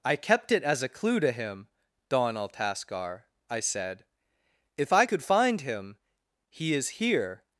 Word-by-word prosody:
"I 150 - +3
kept 235 +9 +2
it 215 -5 +4
as 145 -2 +1
a 130 - -2
clue 225 - 0
to - - +3
him, 110 -4 -8 0.4
Don 120 -3 +2
Altascar," 95 -3 -5 0.2
I - - -3
said. - - -3 0.7
"If 145 - -2
I 190 - +8
could 220 -7 0
find 220 +2 +3
him" 105 -5 -7 0.5
"He 160 -1 -2
is 140 - -2
here." 210 - 0
140 Hz, 160 wpm, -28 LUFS, -, 0.7 s, I